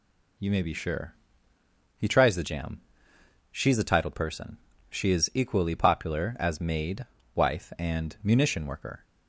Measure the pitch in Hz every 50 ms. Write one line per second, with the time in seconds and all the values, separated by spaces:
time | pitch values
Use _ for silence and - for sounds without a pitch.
0 | _ _ _ _ _ _ _ _ 98 101 101 98 87 80 78 - - 92 82 -
1 | - 78 - _ _ _ _ _ _ _ _ _ _ _ _ _ _ _ _ _
2 | 107 104 - 131 131 120 92 90 80 - 80 71 69 - - - _ _ _ _
3 | _ _ _ _ _ _ _ _ _ _ - - - 139 131 110 98 - 104 82
4 | 80 78 - - 82 80 - - - - - - _ _ _ _ _ _ - -
5 | - 98 92 85 82 - _ 131 127 - - 98 87 82 82 - - 85 82 -
6 | - 82 78 76 87 107 123 - 78 87 80 76 85 82 82 78 78 82 95 117
7 | 131 _ _ _ _ _ _ 90 78 67 69 85 - - - - 87 82 82 82
8 | 80 78 - - 98 101 113 123 147 143 - 85 76 69 67 - - - - -
9 | _ _ _ _ _